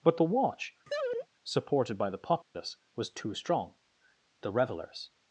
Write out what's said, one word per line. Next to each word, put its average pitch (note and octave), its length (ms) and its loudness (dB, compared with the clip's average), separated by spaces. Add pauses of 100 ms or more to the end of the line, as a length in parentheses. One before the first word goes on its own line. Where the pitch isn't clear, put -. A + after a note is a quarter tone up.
But E3 140 6
the F3 60 6
watch, F#3 520 2 (680)
supported B2 540 0
by G2+ 120 0
the F#2+ 80 -6
populace, - 580 -4 (200)
was A2+ 140 -4
too - 240 -6
strong A2+ 400 -2 (680)
the G2+ 100 -2
revellers. G#2 600 -2 (200)